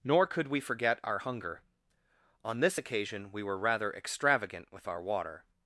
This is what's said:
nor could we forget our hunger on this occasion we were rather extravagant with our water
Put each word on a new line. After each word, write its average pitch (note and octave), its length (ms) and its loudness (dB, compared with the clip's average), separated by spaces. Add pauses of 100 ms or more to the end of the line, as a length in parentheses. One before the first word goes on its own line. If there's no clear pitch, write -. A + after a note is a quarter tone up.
nor E3+ 240 6
could D#3+ 200 -2
we C#3 120 0
forget A#2 440 2
our G#2 160 -2
hunger F#2+ 460 -6 (800)
on A2+ 180 -2
this - 180 4
occasion G#2 540 -4
we G#2 100 -6
were G2 160 -2
rather G#2+ 340 0
extravagant G#2 800 0
with - 160 -12
our F2 140 -4
water E2+ 440 -4 (200)